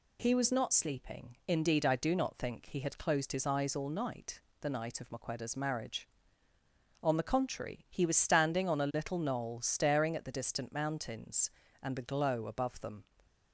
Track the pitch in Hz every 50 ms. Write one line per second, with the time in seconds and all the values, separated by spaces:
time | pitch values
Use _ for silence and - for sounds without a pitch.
0 | _ _ _ - - 240 247 247 240 - 254 262 262 - - - - 160 139 127
1 | - - - - - - 120 _ _ - 175 160 156 170 160 151 143 139 131 131
2 | - 156 175 185 139 - - - - 123 117 - - - - 139 131 143 - -
3 | - 175 151 139 139 - - 135 - 147 139 139 143 139 - 143 139 139 151 185
4 | 247 220 - - - - - - _ _ _ _ - 147 135 117 113 120 - -
5 | 123 - 117 117 - - 117 117 113 113 - 131 139 139 131 113 113 - - -
6 | - _ _ _ _ _ _ _ _ _ _ _ _ _ _ _ _ _ _ _
7 | - 160 156 160 165 - - 170 269 262 - - - - - - - _ - -
8 | 180 160 160 - - - 185 165 160 160 165 185 190 185 156 143 143 143 143 151
9 | 151 - 185 175 160 143 131 120 117 113 120 120 120 - - - 156 147 147 151
10 | 156 160 165 151 - 131 - 135 123 - - - 127 - - 147 151 156 156 151
11 | - - 113 110 117 - - - - - - - _ _ _ _ - 135 131 131
12 | 120 - 139 143 147 135 127 117 110 113 - - 127 123 - - - 104 107 104
13 | - _ _ _ _ _ _ _ _ _